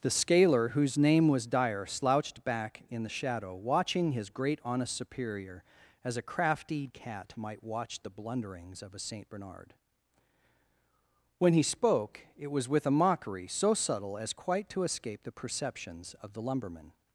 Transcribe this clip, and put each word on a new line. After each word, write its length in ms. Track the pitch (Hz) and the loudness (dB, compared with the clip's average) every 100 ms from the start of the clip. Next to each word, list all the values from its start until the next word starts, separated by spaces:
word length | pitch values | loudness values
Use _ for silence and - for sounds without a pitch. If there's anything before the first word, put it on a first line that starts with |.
The 80 | 131 | 0
scaler, 600 | - - 175 185 127 117 | 0 4 6 8 6 4
whose 280 | 131 143 143 | 2 2 6
name 300 | 147 160 160 | 6 8 8
was 180 | 135 | 4
Dyer, 400 | 117 127 123 101 | 2 2 2 0
slouched 580 | 95 - 131 139 - - | -6 0 4 4 2 -8
back 420 | - 117 110 - - | -4 -4 -4 -10 -10
in 140 | 117 | -6
the 60 | 110 | -6
shadow, 440 | - 139 117 95 | -4 -2 -2 -6
watching 600 | 92 110 156 180 180 170 | -8 0 0 2 0 0
his 180 | 123 101 | 0 -4
great 280 | - 131 151 | -2 -2 -2
honest 300 | 120 123 123 | -2 -2 -2
superior 680 | - - - 120 101 95 90 _ - - _ | -6 -8 -6 -6 -6 -8 -14 _ -20 -20 _
as 140 | 127 120 | -6 -6
a 60 | |
crafty, 640 | - - 165 151 - 151 135 | -4 0 0 0 -2 -6 -6
cat 480 | - 120 104 92 - | -12 -12 -12 -10 -8
might 260 | 107 107 | -8 -8
watch 380 | 110 110 117 - | -8 -6 -6 -10
the 80 | 101 | -12
blunderings 720 | 95 107 127 104 90 87 92 | -12 -6 -6 -6 -12 -14 -16
of 140 | 101 | -16
a 40 | 98 | -12
Saint 300 | - 107 - | -12 -12 -12
Bernard. 460 | 104 98 90 - _ _ _ _ _ _ _ _ _ _ _ _ _ _ _ _ _ | -14 -14 -16 -20 _ _ _ _ _ _ _ _ _ _ _ _ _ _ _ _ _
When 160 | 180 | 6
he 80 | 165 | 6
spoke, 600 | 143 - 233 147 104 - - - | 4 2 2 2 0 -12 -20 -14
it 120 | 143 | -4
was 180 | 143 120 | -4 0
with 180 | 147 143 | 0 2
a 40 | |
mockery 560 | 147 185 170 - 95 90 | 4 4 2 -4 -10 -8
so 280 | - 202 | 0 2
subtle 420 | 214 - 110 98 104 | 2 -2 -4 -4 -8
as 160 | 110 | -8
quite 340 | - - 185 202 | -6 -2 -2 -2
to 120 | 196 | -4
escape 420 | 180 - 117 104 | -2 -4 -8 -10
the 80 | - | -12
perceptions 840 | - 120 - 135 - - 85 90 - | -10 -8 -6 -6 -8 -12 -12 -16 -16
of 100 | 104 | -14
the 80 | 107 | -8
lumberman. 520 | 117 131 101 82 76 _ _ | -4 -4 -6 -12 -18 _ _